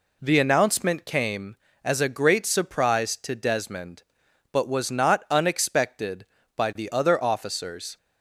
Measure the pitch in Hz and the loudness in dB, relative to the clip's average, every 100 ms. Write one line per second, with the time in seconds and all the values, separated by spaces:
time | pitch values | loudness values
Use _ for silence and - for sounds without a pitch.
0 | _ _ 135 151 135 139 208 - 180 170 | _ _ 2 4 4 4 4 2 -2 -4
1 | - 151 113 101 98 - _ _ - 135 | -4 -2 -2 -4 -8 -16 _ _ -4 0
2 | 139 123 143 214 - - 175 - 123 113 | -2 2 4 4 0 -2 -2 0 2 2
3 | 113 - - 120 120 113 101 95 87 85 | 0 -6 -8 -4 -2 -2 -4 -12 -12 -18
4 | _ _ _ _ _ 139 127 131 120 127 | _ _ _ _ _ -2 0 -2 -2 0
5 | 139 196 - 151 170 165 - 151 123 _ | 2 2 2 0 2 -2 0 0 0 _
6 | 101 92 - _ _ - 110 107 104 120 | -8 -8 -16 _ _ -4 -4 -4 -4 0
7 | 147 175 120 107 104 - 92 87 - - | 2 2 0 -2 -4 -8 -10 -12 -14 -16
8 | _ _ | _ _